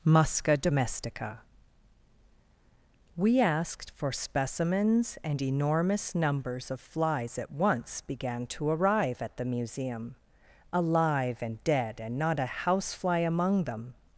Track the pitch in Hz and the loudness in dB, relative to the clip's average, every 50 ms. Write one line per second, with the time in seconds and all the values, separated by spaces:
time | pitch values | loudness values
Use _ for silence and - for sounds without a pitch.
0 | _ 160 156 160 156 - - - - - 151 139 - 135 143 143 123 - - - | _ 8 6 8 6 4 0 -2 2 2 2 4 4 2 2 4 2 0 -4 -8
1 | - 117 - - 117 107 110 113 - _ - - - _ _ _ _ - - - | -10 -10 -8 -8 -8 -8 -10 -12 -18 _ -20 -20 -20 _ _ _ _ -20 -20 -20
2 | _ _ _ _ _ _ _ _ _ _ _ _ _ _ _ _ _ _ _ _ | _ _ _ _ _ _ _ _ _ _ _ _ _ _ _ _ _ _ _ _
3 | _ _ - 165 180 220 240 262 240 175 151 156 170 - - - - - - - | _ _ -4 2 2 4 6 6 4 4 4 2 -2 -4 -8 -14 -16 -18 -8 -4
4 | 151 139 120 - - - - 139 135 - - - 165 170 185 196 208 220 226 233 | -4 -2 -2 -4 -8 -4 -2 -2 -2 -2 -2 -2 0 0 2 2 2 4 4 2
5 | 233 - - - - 160 143 131 139 135 135 139 143 147 156 160 170 185 202 202 | 0 -2 -8 -8 -4 -4 -2 0 0 0 0 2 2 2 2 2 2 2 0 -2
6 | - - - 170 165 147 143 139 127 131 123 127 - - 135 127 - - - 160 | -4 -4 -2 0 2 2 0 0 -2 -4 -6 -6 -6 -8 -8 -10 -10 -8 -2 0
7 | 160 160 156 131 120 117 - 127 110 - 143 139 180 208 160 117 226 - - - | 0 0 0 -2 -4 -4 -6 -8 -8 -6 -4 0 2 2 2 0 -4 -10 -14 -14
8 | - - 143 120 - 123 120 120 123 - - - 151 151 156 156 185 196 214 220 | -8 -8 -8 -4 -4 -4 -4 -4 -6 -8 -6 -4 -2 -2 0 2 2 2 2 2
9 | 175 127 123 - 117 110 - - 123 127 123 120 120 113 - 135 131 127 120 113 | 0 0 -2 -4 -6 -8 -6 -4 -4 -2 -2 -2 -4 -4 -6 -6 -6 -6 -6 -6
10 | 113 120 127 _ _ _ _ _ - - - - - - - 180 175 160 165 160 | -8 -10 -12 _ _ _ _ _ -20 -20 -20 -20 -14 -4 -2 0 2 4 4 4
11 | 165 156 147 135 127 123 120 - 120 117 113 107 - 160 151 135 120 110 107 - | 4 4 2 2 0 -2 -2 -4 -6 -6 -6 -4 0 2 2 2 0 -2 -6 -8
12 | 110 113 120 135 156 165 160 139 131 123 - - - 180 185 196 190 - - - | -8 -6 -4 -2 0 0 0 0 -2 -4 -4 -4 0 0 0 0 0 -6 -10 -4
13 | - 180 175 170 170 165 165 170 175 190 202 196 165 - 117 110 117 127 127 - | -2 0 0 2 2 0 0 2 2 2 2 2 0 -2 -6 -8 -10 -12 -16 -18
14 | _ _ _ | _ _ _